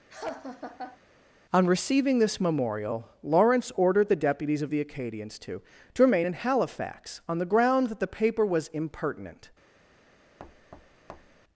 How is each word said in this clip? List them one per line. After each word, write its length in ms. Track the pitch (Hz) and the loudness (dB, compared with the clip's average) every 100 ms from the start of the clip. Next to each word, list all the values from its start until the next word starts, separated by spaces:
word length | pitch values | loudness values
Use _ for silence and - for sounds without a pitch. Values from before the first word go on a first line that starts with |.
| _ - 403 262 269 247 - - 254 - _ _ _ _ _ | _ -10 -10 -10 -14 -12 -16 -12 -14 -14 _ _ _ _ _
On 160 | 185 180 | 2 4
receiving 520 | 180 - 269 269 254 | 2 2 2 4 2
this 240 | 214 - | 2 2
memorial 680 | 180 151 120 107 107 113 110 _ | 0 0 -2 -2 -4 -6 -8 _
Lawrence 500 | 143 160 220 247 - | 2 4 4 2 -2
ordered 360 | - 180 190 208 | 0 2 4 2
the 80 | 185 | 2
deputies 460 | 147 143 147 151 | 2 0 -2 -2
of 80 | 143 | -2
the 80 | 147 | -4
Acadians 580 | 147 143 123 107 107 - | -4 -6 -8 -8 -12 -14
to 220 | - 90 _ - - | -12 -12 _ -20 -12
to 80 | - | 4
remain 240 | 262 185 | 4 6
in 80 | 175 | 0
Halifax, 880 | 165 240 262 170 - 95 - - - - | -4 -2 0 0 -4 -10 -10 -16 -14 -6
on 100 | 170 | -4
the 80 | 175 | 2
ground 440 | 214 240 262 247 | 2 4 2 0
that 100 | 214 | -4
the 80 | 185 | -6
paper 380 | - 226 226 214 | 0 0 2 2
was 220 | 165 - | 0 -2
impertinent. 840 | 151 160 - 151 113 95 - - _ _ _ _ _ _ _ _ _ - _ _ - _ _ _ - _ _ _ | -6 -6 -4 -6 -6 -14 -16 -20 _ _ _ _ _ _ _ _ _ -20 _ _ -20 _ _ _ -20 _ _ _